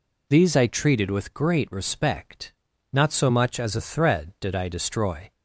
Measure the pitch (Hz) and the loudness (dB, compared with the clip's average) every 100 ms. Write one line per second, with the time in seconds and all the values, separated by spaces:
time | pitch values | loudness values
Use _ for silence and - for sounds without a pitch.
0 | _ _ _ 147 180 151 120 - 147 123 | _ _ _ 4 6 4 2 2 2 2
1 | 98 98 - - 151 170 110 98 - - | 0 -2 -6 -4 0 0 -2 -6 -6 -2
2 | 147 87 - - - _ _ _ _ 131 | -2 -2 -10 -20 -20 _ _ _ _ 0
3 | 151 - 135 120 123 - 117 107 - - | 0 2 2 2 0 -2 -4 -6 -6 0
4 | 160 92 78 _ 101 92 90 85 - 117 | 0 0 -4 _ -6 -4 -4 -6 -6 -2
5 | 101 78 95 _ | -2 -4 -14 _